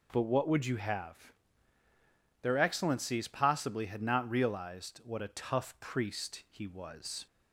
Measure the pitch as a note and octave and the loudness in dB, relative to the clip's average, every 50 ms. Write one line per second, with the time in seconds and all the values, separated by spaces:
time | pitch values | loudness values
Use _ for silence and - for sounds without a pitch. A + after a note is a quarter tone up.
0 | _ _ - B2 A#2 A2+ B2 C#3 - D#3 D#3 D#3 B2+ B2+ B2 A2 G2+ G#2+ G#2+ G2 | _ _ 2 2 2 4 4 2 4 4 2 2 2 0 -2 -2 0 -2 -2 -2
1 | F2 E2 E2+ - - - _ _ _ _ _ _ _ _ _ _ _ _ _ _ | -4 -8 -14 -18 -20 -20 _ _ _ _ _ _ _ _ _ _ _ _ _ _
2 | _ _ _ _ _ _ _ _ - B2+ B2+ C3+ D#3 F3+ - - G3 E3 C3+ A2+ | _ _ _ _ _ _ _ _ 0 2 4 4 4 4 4 0 2 2 2 2
3 | - - B2+ A#2 A2 - - - C#3+ C#3+ D3+ D3 - C3+ G#2 A2 A2 F#2 G#2 G#2 | 0 -2 -2 -2 -2 -4 0 4 4 4 4 4 -2 -4 -2 -2 -4 -4 -4 -4
4 | G#2+ A2+ A#2+ B2+ A#2+ A#2 A2+ B2+ B2+ A#2 G#2 F#2 F2+ F2+ F2+ F#2 - - - - | 0 2 2 2 2 2 4 4 4 4 2 -2 -6 -8 -8 -10 -12 -12 -14 -14
5 | - A#2 A2+ G#2+ G#2 G2 - - - - C3 B2+ - - - _ - - - C3+ | -10 -6 -4 -4 -4 -6 -8 -10 -4 0 0 0 0 -2 -14 _ -14 -2 0 0
6 | A#2 G2+ - - - - - - - _ _ - G#2+ F#2+ F2+ F#2 F2+ D#2+ D2+ D2+ | 0 0 -2 -6 -8 -8 -10 -14 -16 _ _ -10 -10 -8 -8 -10 -12 -12 -12 -12
7 | - - - - - _ _ _ _ _ | -10 -10 -8 -10 -10 _ _ _ _ _